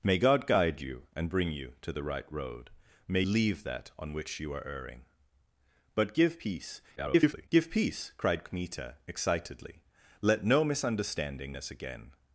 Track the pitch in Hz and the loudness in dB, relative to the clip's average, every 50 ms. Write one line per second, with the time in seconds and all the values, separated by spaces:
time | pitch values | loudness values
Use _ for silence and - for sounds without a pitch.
0 | - 101 95 90 107 131 139 135 - - 117 98 87 82 76 76 69 65 64 62 | 4 4 4 6 6 6 4 4 4 4 4 4 4 4 2 -2 -8 -8 -8 -10
1 | - _ _ - 82 85 92 92 90 85 76 71 65 62 64 _ - - 71 73 | -12 _ _ -4 -4 0 0 0 0 0 -2 -6 -8 -10 -14 _ -10 -6 -6 -4
2 | 71 73 71 69 - - 76 76 67 64 60 60 60 - - - _ _ _ _ | -4 -4 -6 -6 -8 -6 -6 -6 -6 -6 -8 -10 -14 -18 -20 -20 _ _ _ _
3 | _ - 92 92 95 95 101 113 110 107 95 73 - 69 62 65 - - _ - | _ 0 2 2 4 4 4 4 4 4 2 -2 -4 -8 -8 -8 -10 -14 _ -12
4 | 80 76 73 78 76 - - - 76 73 71 71 - 69 71 67 64 64 62 62 | -10 -6 -6 -6 -6 -6 -8 -8 -6 -6 -6 -8 -8 -8 -10 -10 -10 -12 -14 -16
5 | 62 _ _ _ _ _ _ _ _ _ _ _ _ _ _ _ _ _ _ 107 | -20 _ _ _ _ _ _ _ _ _ _ _ _ _ _ _ _ _ _ 0
6 | 107 101 - 160 165 165 165 - - 107 - 143 - - - - _ - - - | 0 2 4 4 4 4 2 -4 -6 -6 -6 -6 -8 -12 -16 -16 _ -20 -10 -8
7 | - - - 165 160 147 - - - _ - 165 160 - - 220 190 101 - - | -2 2 6 6 6 6 4 -2 -6 _ 4 4 4 4 0 0 0 0 -2 -4
8 | - - _ - - 98 87 85 - - - 90 90 87 - - 64 60 64 _ | -12 -14 _ 0 2 2 2 2 -2 -6 -6 -6 -6 -6 -6 -10 -10 -10 -12 _
9 | _ - - - - 92 85 85 - - - - - - - - _ _ _ _ | _ -12 -8 -2 0 0 0 0 -2 -10 -16 -14 -16 -18 -18 -18 _ _ _ _
10 | _ _ - _ - 104 110 - 85 107 127 151 156 151 143 - - 123 113 101 | _ _ -12 _ 2 2 2 4 4 4 4 4 4 2 0 0 -2 -2 0 -2
11 | 101 - - - 76 73 67 65 67 69 67 67 - - - - - 65 62 55 | -2 -4 -4 -4 -4 -4 -6 -8 -10 -10 -10 -10 -12 -12 -12 -10 -10 -10 -10 -12
12 | 55 57 - _ _ _ | -14 -18 -20 _ _ _